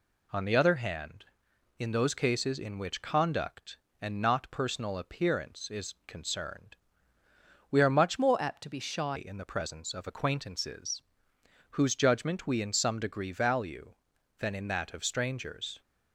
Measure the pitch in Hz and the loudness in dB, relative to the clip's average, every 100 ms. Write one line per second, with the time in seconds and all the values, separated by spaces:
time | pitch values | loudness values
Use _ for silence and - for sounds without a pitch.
0 | _ _ _ 101 98 117 170 156 113 80 | _ _ _ -2 4 6 6 4 -2 -4
1 | 78 98 - _ _ _ _ _ 117 113 | -8 -14 -20 _ _ _ _ _ 0 2
2 | 135 - 131 120 135 131 110 98 95 - | 2 4 2 2 -2 -4 -6 -6 -6 -6
3 | - 151 165 120 - - - - _ _ | 2 4 4 2 -2 -8 -20 -20 _ _
4 | 107 104 113 127 - - 127 - 107 92 | -6 2 4 2 0 -4 -2 -2 -4 -4
5 | - - 175 120 71 - - 107 95 - | -8 0 2 2 -4 -12 -8 -8 -8 -12
6 | - 87 78 - 76 - - - _ _ | -14 -10 -6 -4 -6 -10 -18 -20 _ _
7 | _ _ _ _ _ _ _ 139 139 139 | _ _ _ _ _ _ _ 4 6 6
8 | 175 - 269 254 143 - 147 135 - - | 4 4 4 4 0 -6 -10 -8 -6 -4
9 | 147 139 95 98 90 - 82 78 - 92 | -2 -4 -6 -10 -4 -4 -4 -8 -8 -8
10 | 92 - 139 139 104 90 - - - - | -8 -2 -2 -2 -4 -6 -8 -8 -10 -10
11 | _ _ _ _ _ _ _ - 139 - | _ _ _ _ _ _ _ 2 2 6
12 | 131 120 151 185 - 120 101 - 120 110 | 6 6 0 -4 0 0 0 0 0 0
13 | 107 - 95 90 120 127 95 65 82 - | -4 -4 -6 2 2 2 -2 -8 -14 -20
14 | _ _ _ _ 110 98 101 92 82 85 | _ _ _ _ -4 -2 -2 -2 -2 -4
15 | - - 123 131 82 - - - _ _ | -4 0 -2 -4 -8 -8 -10 -10 _ _
16 | _ | _